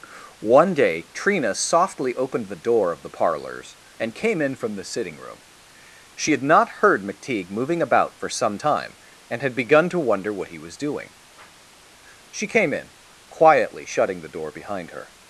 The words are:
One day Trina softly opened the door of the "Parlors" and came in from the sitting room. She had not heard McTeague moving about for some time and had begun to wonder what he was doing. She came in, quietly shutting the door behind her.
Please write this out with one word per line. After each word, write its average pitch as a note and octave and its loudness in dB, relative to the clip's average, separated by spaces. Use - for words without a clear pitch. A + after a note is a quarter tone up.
One C#3+ 6
day F#2+ 0
Trina D#3 0
softly E3 0
opened B2+ -4
the G2 -10
door G2+ 0
of D#2 -10
the - -14
"Parlors" C2+ -4
and A2+ -6
came G#3+ -2
in C3+ -2
from A2 -6
the F#2+ -12
sitting F2+ -8
room. A#1 -18
She - -2
had C3+ 2
not F3+ 4
heard D#3 4
McTeague G2 -6
moving C3+ -2
about A2+ 2
for F#2 -6
some G#2 -4
time F2+ -2
and A#2+ -6
had B2+ -4
begun D3+ 4
to F3 -2
wonder G#2 0
what F2 -6
he E2+ -14
was E2 -16
doing. G2+ -8
She - -8
came F3 0
in, D2+ -8
quietly B2+ 4
shutting G2 -2
the D#2 -14
door D#2+ -8
behind F2 -10
her. C#2+ -16